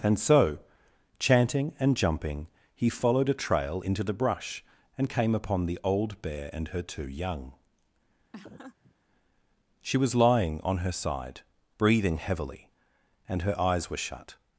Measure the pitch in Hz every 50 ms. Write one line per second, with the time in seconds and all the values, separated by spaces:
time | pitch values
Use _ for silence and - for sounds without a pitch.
0 | - 107 107 95 - - 151 143 117 78 73 - - _ _ _ _ _ _ _
1 | _ _ _ _ - - 127 123 120 113 - 139 139 156 - - 135 139 131 -
2 | 107 87 78 78 - 78 73 73 78 - _ _ _ _ _ - 120 117 - -
3 | - 120 120 131 135 135 139 139 - - 90 76 69 71 82 92 - 95 98 98
4 | 101 98 101 101 127 120 104 - - - - - _ _ _ _ _ _ _ -
5 | 135 127 - 127 117 113 113 107 - - 101 90 87 85 87 - - 95 98 101
6 | 110 107 - - - 82 73 73 71 73 78 80 80 78 - 90 87 - - -
7 | 73 67 69 76 87 92 85 71 65 65 65 _ _ _ _ _ _ _ _ _
8 | _ _ _ _ _ _ - 202 - 214 202 - 247 262 _ _ _ - _ _
9 | _ _ _ _ _ _ _ _ _ _ _ _ _ _ _ _ _ - - 135
10 | 135 120 123 120 117 120 123 117 95 80 78 80 - 90 95 92 90 92 87 -
11 | - 85 71 67 64 62 - - _ _ _ _ _ _ _ - 107 107 113 110
12 | 98 92 80 73 - - 95 80 76 67 - - - _ _ _ _ _ _ _
13 | _ _ _ _ _ - 92 85 85 101 - - 90 92 90 87 80 - 76 71
14 | - - - 64 - - - _ _ _ _